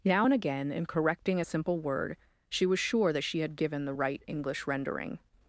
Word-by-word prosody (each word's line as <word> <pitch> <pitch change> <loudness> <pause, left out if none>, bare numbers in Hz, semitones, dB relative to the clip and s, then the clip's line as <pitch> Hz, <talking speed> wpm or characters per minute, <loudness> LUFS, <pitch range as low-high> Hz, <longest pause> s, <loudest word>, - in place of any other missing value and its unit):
Now 195 +3 +6
and 265 - +7
again 145 - 0
in 170 - -3
correcting 165 +3 +1
a - - +2
simple 165 +1 -1
word 140 -4 -2 0.3
she 185 - +2
was 185 0 +3
sure 210 -9 +3
that 145 -2 -1
she 165 +2 0
had 155 -1 -3
given 145 -2 -1
the 135 - -3
right 135 0 -2
English 145 -3 -4
rendering. 135 -1 -3
155 Hz, 210 wpm, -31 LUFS, 140-180 Hz, 0.3 s, and